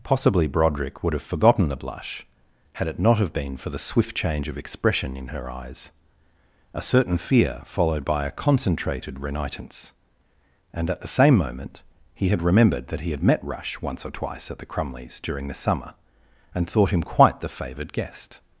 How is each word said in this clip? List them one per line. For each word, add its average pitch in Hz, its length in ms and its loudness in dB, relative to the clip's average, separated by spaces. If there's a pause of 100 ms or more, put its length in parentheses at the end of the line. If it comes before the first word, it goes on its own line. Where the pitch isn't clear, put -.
Possibly 98 440 4
Broderick 73 560 0
would 82 100 0
have 73 80 -4
forgotten 85 480 4
the 69 60 -2
blush - 500 -12 (480)
had 87 140 -4
it 76 120 -6
not 107 180 4
have 98 160 0
been 69 240 -4
for - 120 -8
the 71 100 -6
swift - 360 2
change 73 320 -2
of 69 100 -8
expression - 580 -2
in 65 120 -10
her 64 200 -8
eyes: 64 440 -10 (840)
a - 80 -4
certain 90 380 4
fear 73 460 2
followed 80 380 0
by 73 220 -2
a 69 60 -6
concentrated 73 880 -2
renitence; 71 760 -8 (800)
and 82 160 -2
at 90 120 -6
the - 60 -6
same 139 300 6
moment 67 460 -4 (320)
he 95 140 0
had 92 120 2
remembered 87 460 4
that 73 140 -6
he 82 100 -4
had 71 100 -4
met 104 220 2
Rush - 360 -10
once 67 240 -6
or - 60 -8
twice - 400 -8
at - 80 -8
the - 80 -16
Crumleys' 64 560 -6
during 69 280 -6
the 69 40 -6
summer - 400 -2 (640)
and 90 120 0
thought 101 220 4
him 85 140 2
quite - 380 2
the 80 80 -6
favoured 67 440 -10
guest. - 480 -10 (200)